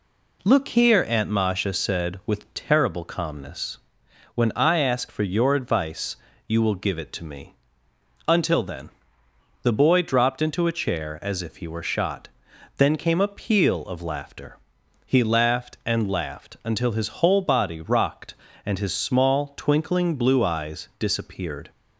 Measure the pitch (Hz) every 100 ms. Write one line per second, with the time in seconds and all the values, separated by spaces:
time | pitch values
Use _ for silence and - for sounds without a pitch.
0 | _ _ _ _ 190 269 277 233 240 208
1 | 98 113 101 104 92 92 101 92 - 92
2 | 87 92 - 104 - - - 151 120 85
3 | 82 - 82 73 69 - - - _ _
4 | _ _ _ - 113 - 139 170 135 120
5 | - - 101 98 131 143 123 110 80 -
6 | - - _ _ - 113 110 98 101 82
7 | 76 - 80 71 69 _ _ _ _ _
8 | _ _ - 170 160 156 92 71 76 _
9 | _ _ _ _ _ _ 127 110 151 180
10 | 170 127 127 - 156 165 170 165 - 85
11 | 78 76 101 92 85 - 82 82 - -
12 | 87 71 - _ _ - - - 143 156
13 | 170 165 202 202 - 208 143 87 73 85
14 | 85 143 - - - - _ _ _ _
15 | _ 131 110 113 120 123 - - - 117
16 | 101 92 78 67 - - 120 107 123 110
17 | 107 - 175 196 185 127 95 82 87 117
18 | 90 - - - - - - 98 98 -
19 | - 127 135 139 143 - - 151 156 180
20 | 175 143 120 135 95 80 76 78 - _
21 | 107 - - - 87 71 - _ _